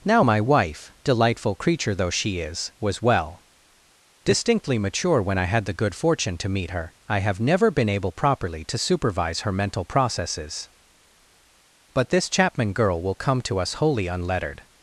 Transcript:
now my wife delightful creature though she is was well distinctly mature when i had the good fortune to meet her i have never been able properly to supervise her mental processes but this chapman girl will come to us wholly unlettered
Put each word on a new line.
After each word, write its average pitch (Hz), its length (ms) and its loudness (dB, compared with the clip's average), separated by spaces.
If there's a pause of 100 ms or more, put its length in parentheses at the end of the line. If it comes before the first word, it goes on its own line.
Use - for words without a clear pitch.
now 214 200 4
my 110 180 4
wife 107 540 0 (100)
delightful 117 540 2
creature 160 360 0
though 90 180 0
she 95 280 -2
is 80 400 -8
was 104 240 -2
well 87 400 2 (800)
distinctly 190 560 0
mature 120 420 0
when 95 160 0
i 92 60 0
had 101 220 0
the 104 80 -4
good 101 200 -2
fortune 151 440 -2
to 101 120 -6
meet 95 220 -4
her 82 240 -8 (140)
i 104 100 0
have 98 220 0
never 185 280 4
been 135 200 2
able 101 240 -2
properly 90 500 -2
to - 160 -6
supervise 90 640 0
her 107 100 -2
mental 98 320 -2
processes - 840 -2 (1200)
but 127 180 0
this 180 180 2
chapman 139 440 0
girl 92 300 2
will 95 120 -2
come 131 260 -2
to 95 180 -2
us 90 140 -2
wholly 131 340 0
unlettered 87 560 -4 (200)